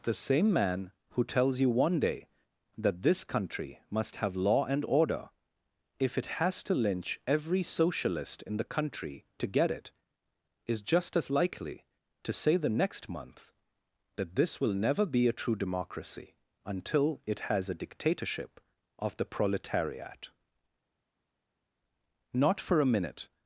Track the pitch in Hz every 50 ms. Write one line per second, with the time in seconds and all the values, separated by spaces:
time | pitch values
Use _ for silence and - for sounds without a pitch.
0 | - 123 110 - - - 135 147 202 220 185 131 104 92 90 92 95 90 _ _
1 | _ _ - - 120 - - 131 127 135 131 127 135 127 117 120 139 165 185 151
2 | 110 90 73 67 - _ _ _ _ _ _ _ _ _ _ - 107 104 92 87
3 | 95 147 185 - - - - 117 98 87 - - 80 69 65 - _ _ 104 110
4 | 107 - - - 110 101 90 92 92 101 110 135 143 - 139 143 143 - 127 147
5 | 160 120 85 65 - - _ _ _ _ _ _ _ _ _ _ _ _ _ _
6 | 135 127 - 143 - - - - 160 185 - - - - 190 143 113 104 95 90
7 | 90 - - - _ - 143 156 151 160 180 190 180 - - - 165 180 165 -
8 | - 110 87 76 71 - - - - - 107 107 107 _ - 151 151 147 - -
9 | - 76 71 71 _ _ _ _ - 101 101 131 170 147 90 76 _ - _ _
10 | _ _ _ _ _ _ _ _ _ _ _ _ _ - 117 107 104 - 160 180
11 | 175 - - 175 - - 139 139 170 175 - - 85 76 65 - _ _ _ _
12 | _ _ _ _ _ - 107 - - 151 165 180 151 127 107 120 180 - - -
13 | - - 90 76 64 64 - - - _ _ _ _ _ _ _ _ _ _ _
14 | _ _ _ - 95 85 90 113 160 175 - - 135 113 98 98 104 120 143 165
15 | 208 170 127 123 123 120 113 - - 127 113 98 98 90 90 92 87 _ - -
16 | - - - - - - _ _ _ _ _ _ _ 98 98 95 - - - 147
17 | 139 156 151 - _ - 107 - - - 113 98 95 98 90 80 87 - - _
18 | - 156 175 - - - - - 67 - _ - _ _ _ _ _ _ _ -
19 | 107 107 - - 101 - - - 107 98 98 95 - - - 92 82 78 67 64
20 | - - - _ - - _ _ _ _ _ _ _ _ _ _ _ _ _ _
21 | _ _ _ _ _ _ _ _ _ _ _ _ _ _ _ _ _ _ _ _
22 | _ _ _ _ _ _ - 123 139 160 196 - - - 185 156 139 131 117 104
23 | 90 69 - - - _ _ _ _